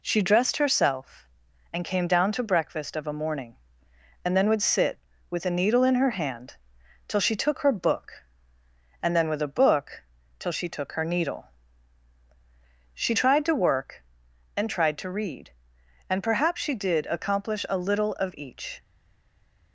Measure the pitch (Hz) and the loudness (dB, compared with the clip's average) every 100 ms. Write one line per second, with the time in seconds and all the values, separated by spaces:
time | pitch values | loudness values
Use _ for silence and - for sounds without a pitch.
0 | - 220 180 214 254 - 294 - 151 131 | 0 0 4 4 4 0 0 2 2 0
1 | - - _ _ _ _ _ 180 175 185 | -10 -20 _ _ _ _ _ -8 -4 -2
2 | 175 175 196 208 214 175 156 160 147 160 | 2 2 2 0 0 0 0 -8 -6 -6
3 | 151 151 156 151 117 120 _ _ _ _ | -6 -4 -4 -4 -8 -16 _ _ _ _
4 | _ _ 180 185 202 214 - - 147 - | _ _ 0 2 4 2 0 2 0 -2
5 | _ _ _ 175 180 175 190 240 254 254 | _ _ _ -4 -2 0 2 4 4 4
6 | 262 196 147 120 127 - _ - - - | 2 0 -4 -6 -12 -20 _ -20 -20 -20
7 | - 208 - 214 - 285 285 214 170 135 | -4 -2 0 0 -2 2 0 2 0 0
8 | - - _ _ _ _ _ _ _ _ | -6 -20 _ _ _ _ _ _ _ _
9 | 175 170 160 147 147 - 262 151 - - | 0 2 2 0 -2 4 4 4 0 -20
10 | _ _ _ _ 180 160 170 - 139 - | _ _ _ _ -6 -4 -6 -6 -6 -4
11 | 160 175 151 101 - _ _ _ _ _ | -2 0 -2 -4 -12 _ _ _ _ _
12 | _ _ _ _ _ _ _ _ _ - | _ _ _ _ _ _ _ _ _ -8
13 | - 226 262 294 302 285 175 135 - - | -2 2 4 2 2 2 2 2 -4 -20
14 | _ _ _ _ _ - 214 - 160 151 | _ _ _ _ _ -6 -4 0 0 0
15 | 185 190 208 120 - _ _ _ _ _ | -8 -6 -6 -8 -16 _ _ _ _ _
16 | _ 190 226 214 311 - - 233 190 160 | _ -2 0 0 0 -2 -4 -2 0 0
17 | 151 170 - 202 214 214 - 185 180 202 | 0 -4 -2 -2 -2 -6 -4 -4 0 0
18 | 214 - 185 - 139 - - - _ _ | 0 -2 -6 -6 -14 -12 -14 -14 _ _
19 | _ _ _ _ _ _ _ | _ _ _ _ _ _ _